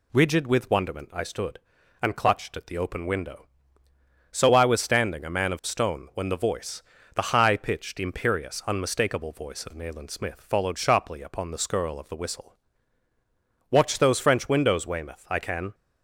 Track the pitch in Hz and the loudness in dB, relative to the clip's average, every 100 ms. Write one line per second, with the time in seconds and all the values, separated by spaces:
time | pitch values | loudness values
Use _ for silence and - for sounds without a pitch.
0 | _ 123 156 160 131 127 - 101 92 76 | _ 4 4 2 2 0 4 0 0 -8
1 | 73 90 85 - 90 - _ _ _ _ | -10 -8 -8 -6 -6 -8 _ _ _ _
2 | 113 - 98 87 - - - 87 90 90 | -4 2 2 2 -4 -14 -8 -4 -4 -4
3 | 87 95 80 69 _ _ _ _ _ _ | -2 -4 -4 -12 _ _ _ _ _ _
4 | _ _ _ - 131 127 127 117 - 120 | _ _ _ 2 6 8 6 4 2 2
5 | 110 76 80 90 95 90 - - 113 73 | 2 -4 -4 -2 0 -2 -6 -2 -2 -2
6 | - - 95 104 113 78 - - _ _ | -8 -6 -4 0 -2 -2 -10 -14 _ _
7 | _ - - 120 113 101 - 95 - - | _ -6 2 4 4 4 -2 -6 -6 -6
8 | 92 - 120 92 67 - - 101 87 - | -6 -2 -2 -2 -4 -8 -4 -4 -4 -2
9 | 110 85 78 - 76 - - 82 82 76 | -2 -2 -8 -10 -12 -12 -14 -10 -10 -10
10 | 76 - 90 - _ 104 92 85 - 113 | -14 -8 -10 -10 _ 0 0 -2 4 4
11 | - 76 69 - 87 80 - 101 82 71 | 2 -14 -10 -8 -8 -6 -2 -2 -2 -6
12 | - 80 85 - - _ _ _ _ _ | -10 -8 -8 -8 -14 _ _ _ _ _
13 | _ _ _ _ _ _ _ 131 151 - | _ _ _ _ _ _ _ 4 4 4
14 | 139 123 147 123 - 139 131 87 85 85 | 4 4 4 2 2 2 2 0 -2 -6
15 | 73 - - 90 - 87 95 - _ _ | -6 -16 -6 -4 -2 -6 -6 -12 _ _